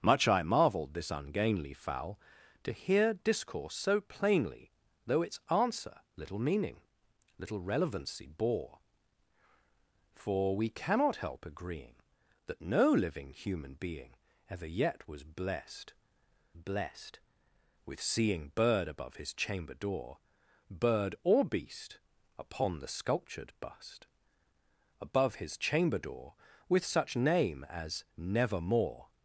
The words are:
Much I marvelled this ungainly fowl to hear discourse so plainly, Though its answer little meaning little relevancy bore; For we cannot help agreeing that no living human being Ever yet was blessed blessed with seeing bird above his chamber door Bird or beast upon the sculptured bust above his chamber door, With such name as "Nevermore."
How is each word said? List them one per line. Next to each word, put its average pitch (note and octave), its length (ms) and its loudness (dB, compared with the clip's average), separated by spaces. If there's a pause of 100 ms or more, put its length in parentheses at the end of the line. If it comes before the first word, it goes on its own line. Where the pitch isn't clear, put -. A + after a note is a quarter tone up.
Much B2 260 6
I G2 140 6
marvelled F2 520 4
this E2 180 -4
ungainly D2 600 0
fowl D2+ 460 -6 (440)
to - 80 -4
hear G#3 420 2
discourse - 640 -2
so G3+ 260 2
plainly, G#2+ 680 0 (380)
Though D3 160 4
its - 160 -6 (100)
answer A3 460 2 (200)
little F#2 240 -6
meaning C#3+ 380 0 (600)
little F#2+ 220 -6
relevancy G2+ 680 -2
bore; D#2+ 520 -2 (1400)
For G2 400 0
we A2+ 140 0
cannot A#3+ 500 0
help - 280 -8
agreeing D2+ 500 -10 (500)
that - 160 -10
no A3+ 300 2
living D2+ 420 0
human D#2 400 -6
being D2+ 420 -8 (340)
Ever F2 180 -8
yet G#2+ 380 -2
was D2 200 -12
blessed F2+ 680 -8 (600)
blessed F#2+ 640 -8 (640)
with D2 160 -10
seeing F#2 540 0
bird A2 340 4
above C2+ 280 -10
his - 180 -10
chamber E2+ 400 -6
door D2+ 420 -6 (540)
Bird G2+ 520 2
or A3+ 220 6
beast - 540 -6 (400)
upon F2+ 400 -4
the - 100 -10
sculptured - 720 -4
bust - 460 -14 (960)
above C3 320 2
his - 240 -8
chamber D3+ 400 2
door, C2 340 -10 (340)
With F3+ 180 4
such - 300 0
name B2 500 2
as D#2+ 400 -8 (120)
"Nevermore." F#2+ 960 2 (140)